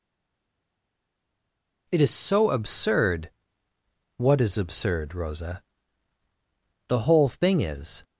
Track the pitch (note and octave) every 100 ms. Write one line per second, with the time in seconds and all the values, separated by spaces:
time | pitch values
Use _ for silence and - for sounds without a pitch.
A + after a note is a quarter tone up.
0 | _ _ _ _ _ _ _ _ _ _
1 | _ _ _ _ _ _ _ _ _ E3+
2 | D3 - - G3+ A3 B2 G#2+ - G#3+ G#3
3 | G#2 E2+ D#2+ _ _ _ _ _ _ _
4 | _ - B2 C#3+ A2 G#2+ F#2 - G#2 E2+
5 | D2+ F2 D#2+ D#2 E2+ F2 _ _ _ _
6 | _ _ _ _ _ _ _ _ _ B2
7 | A#2 D#3+ C#3 - F3+ F#3 E2+ C#2+ D2+ -
8 | -